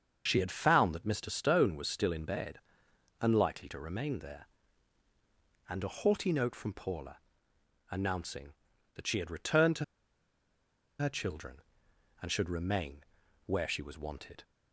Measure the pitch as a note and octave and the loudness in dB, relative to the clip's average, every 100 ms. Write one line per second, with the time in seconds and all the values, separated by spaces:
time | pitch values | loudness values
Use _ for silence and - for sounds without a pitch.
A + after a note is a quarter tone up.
0 | _ _ - G2+ F#2 - D3+ E3 G2+ D#2+ | _ _ 0 2 0 2 6 6 6 2
1 | G#2 G#2 - - C#3 F3 A#2+ D2+ D2 - | -2 -2 -4 -2 4 6 4 2 -6 0
2 | F#2+ E2 D#2 G2 - - _ _ _ _ | 0 0 -2 -4 -4 -10 _ _ _ _
3 | _ _ A#2 A2 E2+ - - C#2+ D#2 F#2+ | _ _ 4 6 4 0 -12 -10 -6 -4
4 | D3 G#2+ C#2+ C#2+ - _ _ _ _ _ | -4 -6 -8 -12 -16 _ _ _ _ _
5 | _ _ _ _ _ _ - F#2+ F#2+ - | _ _ _ _ _ _ -8 -6 -4 2
6 | G#3 G#3 F#3+ D3+ B2 - A2 - - E2 | 2 2 0 2 0 -2 -8 -6 -6 -6
7 | C2+ - _ _ _ _ _ _ _ F#2+ | -8 -16 _ _ _ _ _ _ _ -2
8 | G2 F#2 D#2 - C#2 - _ _ _ - | -2 -2 -4 -10 -12 -20 _ _ _ -8
9 | - G#2 E2 E2 - D#3 E3 D#3+ C#3 _ | -2 -2 -2 -6 2 6 6 4 -4 _
10 | _ _ _ _ _ _ _ _ _ - | _ _ _ _ _ _ _ _ _ -4
11 | C#3+ - G2+ D#2+ B1+ C2+ _ _ _ _ | -2 0 -4 -6 -12 -16 _ _ _ _
12 | _ _ F2 - F2 E2+ F2+ G2+ D2+ C#2 | _ _ -4 0 2 0 2 0 0 -10
13 | - _ _ _ - F#2 D#2+ - C#2+ D#2+ | -20 _ _ _ -2 0 0 -2 -6 -8
14 | D2 D2+ - - - _ _ | -8 -8 -10 -12 -12 _ _